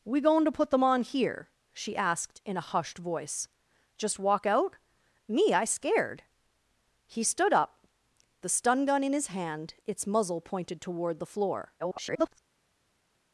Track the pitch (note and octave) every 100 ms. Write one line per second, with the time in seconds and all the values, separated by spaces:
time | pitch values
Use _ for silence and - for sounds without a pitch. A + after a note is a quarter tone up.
0 | - C#4 D4 D#4+ D#4 C4 D4 C4 C4 B3+
1 | A#3 C4+ F#3 - - _ _ - - -
2 | F#3+ E3+ - - - F#3 - F#3 D#3 -
3 | F3 D#3+ D3 - - _ _ _ _ -
4 | G#3+ - F#3+ G3+ G#3 A3+ F#4 - _ _
5 | _ _ - A#3 G#4+ F3+ A3 - D4 G#4+
6 | B2+ C#3 _ _ _ _ _ _ _ _
7 | _ - A3 - G4 A3 D3+ _ _ _
8 | _ _ _ _ F3+ - A#3+ B3+ C#4 C#4
9 | C#4 C#4+ - F#3 E3+ D#3 D#3+ - - G3
10 | G3+ A3 F#3 E3+ - F#3+ F3 E3+ - E3+
11 | F3 D#3+ E3+ G#3 G3 A2+ - _ - -
12 | - - D#4+ _ _ _ _ _ _ _
13 | _ _ _